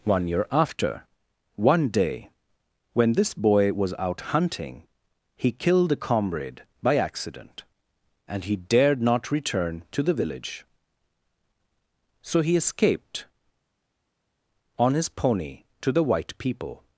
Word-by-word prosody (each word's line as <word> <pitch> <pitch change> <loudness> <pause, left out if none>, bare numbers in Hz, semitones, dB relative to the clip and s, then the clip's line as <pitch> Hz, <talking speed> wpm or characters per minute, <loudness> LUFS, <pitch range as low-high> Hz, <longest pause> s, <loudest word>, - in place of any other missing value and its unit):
One 95 -4 +1
year 85 0 -1
after, - - 0 0.5
one 140 +7 +4
day, - - -1 0.6
when 115 -1 +4
this 210 - +1
boy 105 -2 +4
was 100 -2 -2
out 90 -1 -5
hunting, 150 - -2 0.5
he 125 - +1
killed 175 +7 +3
a - - +4
comrade 100 - -3 0.2
by - - +3
accident, - - -5 0.6
and 100 -2 -6
he 105 +1 0
dared 120 +9 +3
not 120 0 +1
return 90 - -2
to - - -1
the 180 +4 +1
village; 65 - -5 1.6
so 170 - +1
he 170 +2 +3
escaped, 165 - 0 1.5
on 125 +3 +4
his 165 +2 +1
pony, 90 - -2 0.2
to 130 - +1
the 165 - +4
white - - -1
people. 130 -2 -6
115 Hz, 125 wpm, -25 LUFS, 95-145 Hz, 1.6 s, one